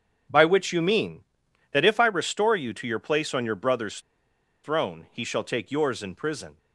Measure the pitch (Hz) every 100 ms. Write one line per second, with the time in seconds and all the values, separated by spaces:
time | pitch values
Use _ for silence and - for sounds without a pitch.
0 | _ _ _ 143 160 190 - 175 170 214
1 | 98 80 _ _ _ _ _ 143 180 220
2 | 233 175 - - 214 208 123 101 123 110
3 | - 151 151 139 117 101 127 123 104 -
4 | _ _ _ _ _ _ - 156 113 82
5 | 85 - 117 120 104 123 - 147 147 104
6 | 98 90 151 151 85 76 _